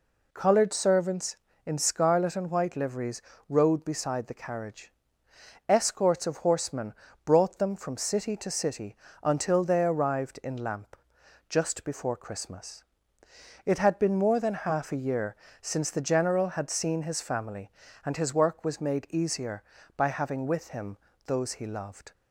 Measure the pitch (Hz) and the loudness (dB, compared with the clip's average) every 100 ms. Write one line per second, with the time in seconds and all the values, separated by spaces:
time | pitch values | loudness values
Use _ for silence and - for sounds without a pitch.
0 | _ _ _ - 190 202 208 - 196 185 | _ _ _ 0 6 6 6 2 4 4
1 | 180 185 - - _ _ - 147 - - | 2 -4 -6 -10 _ _ -6 -2 -2 2
2 | 165 175 180 185 180 175 175 143 139 127 | 4 4 2 -4 -2 -2 -2 -2 -4 -4
3 | 120 - - - _ 143 156 160 156 156 | -6 -8 -16 -20 _ 4 4 4 -2 -6
4 | 139 127 113 - - 117 110 - - _ | -4 -4 -6 -12 -8 -8 -8 -14 -20 _
5 | _ _ _ - - - - 214 - - | _ _ _ -20 -20 -14 2 2 2 2
6 | 190 170 170 147 175 170 - 131 107 - | 2 2 -4 0 2 2 0 -6 -8 -12
7 | - _ - 160 185 - 196 196 - 127 | -20 _ 4 6 6 0 -4 -4 -8 -6
8 | - 202 220 208 190 - 156 131 104 _ | -2 -2 -2 -8 -6 -4 -4 -4 -12 _
9 | - - 151 147 - 180 180 175 175 160 | -20 -4 0 0 2 2 4 2 2 2
10 | 139 135 135 - 131 127 120 104 104 - | 0 0 -4 -8 -8 -6 -6 -6 -12 -20
11 | _ _ _ _ _ 160 160 - - 135 | _ _ _ _ _ 0 0 -6 -8 -4
12 | 131 120 - 104 - 95 - - _ _ | -4 -4 -8 -10 -10 -14 -16 -18 _ _
13 | _ _ _ - - - - 180 202 196 | _ _ _ -20 -20 -8 -2 4 4 4
14 | 202 190 202 233 220 202 180 156 - 143 | 0 4 2 2 0 -4 -2 -2 -2 -4
15 | 131 123 104 - - - - 156 147 160 | -2 -2 -2 -8 -20 -14 -4 -4 -2 -4
16 | 139 165 175 185 185 175 - - 165 160 | 0 2 2 0 0 -4 -4 -4 -2 -2
17 | 160 160 - 120 110 101 98 _ - - | -4 -8 -4 -4 -4 -10 -14 _ -20 -10
18 | 143 143 151 151 160 - 160 143 147 139 | -6 -2 0 4 4 2 -6 -2 -2 -2
19 | - 165 165 - 120 104 _ - - - | -2 -2 -2 -4 -6 -10 _ -20 -18 -2
20 | 143 139 143 135 131 165 - 123 101 98 | -2 0 -4 -4 -2 -4 -4 -10 -10 -12
21 | _ _ - 131 127 - 110 107 101 - | _ _ -4 -2 -2 -6 -8 -8 -10 -14
22 | - _ _ | -20 _ _